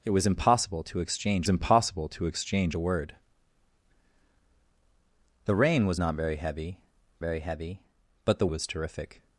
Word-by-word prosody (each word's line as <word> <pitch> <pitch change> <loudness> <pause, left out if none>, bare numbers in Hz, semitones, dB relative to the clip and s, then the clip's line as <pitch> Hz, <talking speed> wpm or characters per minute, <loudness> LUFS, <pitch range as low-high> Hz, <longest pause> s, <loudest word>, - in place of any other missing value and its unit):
It 110 - -2
was 95 0 +3
impossible 100 -1 +3
to 90 - -6
exchange 95 +2 -1
impossible 90 -2 +3
to - - -6
exchange 90 +1 -1
a - - -2
word. 85 -3 -2 2.3
The 105 - +2
rain 130 -2 +5
was 90 -1 0
not 80 -2 0
very 80 -1 -2
heavy 80 +3 -7 0.4
very 85 -1 -4
heavy, 80 +3 -8 0.4
but - - +3
the - - +3
was 80 0 -3
terrific. 80 0 -8
85 Hz, 140 wpm, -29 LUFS, 80-100 Hz, 2.3 s, rain